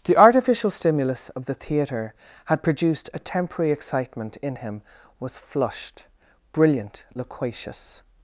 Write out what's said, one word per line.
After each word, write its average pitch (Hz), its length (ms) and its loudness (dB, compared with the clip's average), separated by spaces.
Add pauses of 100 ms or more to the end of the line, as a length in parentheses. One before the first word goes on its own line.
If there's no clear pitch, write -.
The 175 120 4
artificial 233 540 6
stimulus 139 580 0
of 131 160 -10
the 135 80 -4
theatre 131 600 -4 (300)
had - 180 0
produced 160 480 0
a - 60 -10
temporary 175 520 -2
excitement 127 680 -4
in 135 180 -6
him 104 260 -10 (360)
was 127 200 -8
flushed, - 680 -6 (480)
brilliant, 143 500 2 (100)
loquacious. - 880 -8 (220)